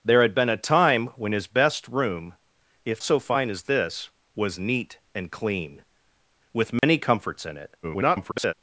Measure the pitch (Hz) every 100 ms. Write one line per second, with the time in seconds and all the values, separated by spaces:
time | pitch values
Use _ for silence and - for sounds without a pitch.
0 | 110 120 117 101 123 110 - 156 170 120
1 | 120 - 107 104 98 123 147 - - 127
2 | 120 87 82 - _ _ _ _ 117 110
3 | - 147 - 123 127 95 - 139 85 -
4 | - _ _ - 101 87 101 127 107 -
5 | _ 104 87 - 107 98 76 71 _ _
6 | _ _ _ _ _ 113 113 120 147 160
7 | - 113 - 76 82 73 73 _ 82 87
8 | 139 185 - - 104 -